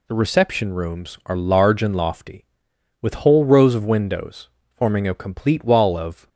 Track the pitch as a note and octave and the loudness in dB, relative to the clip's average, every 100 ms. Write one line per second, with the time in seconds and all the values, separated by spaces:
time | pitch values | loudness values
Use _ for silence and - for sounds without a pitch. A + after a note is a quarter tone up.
0 | _ A2+ A2 - F#3+ - G#2 F2+ E2+ E2+ | _ -2 0 0 -2 -4 -6 -6 -6 -8
1 | F2 - - F2+ F2+ F#2+ G2+ G#2+ G#2+ F#2+ | -14 -16 -8 -6 0 4 4 2 -2 -2
2 | E2 - - - _ _ _ _ _ _ | -4 -6 -16 -20 _ _ _ _ _ _
3 | A2 - C#3+ D3+ C#3 C#3 C3+ A#2+ G#2 A2 | -8 0 4 4 6 6 6 2 -2 -2
4 | G2+ F2+ - - - _ _ _ A2+ G#2 | -2 -6 -8 -18 -20 _ _ _ -2 -2
5 | G2 F#2 G2 F#2 C#3+ D#3 A2+ A#2 G#2 E2+ | -4 -6 -10 -4 -2 -2 2 2 2 -2
6 | E2 E2+ _ | -8 -12 _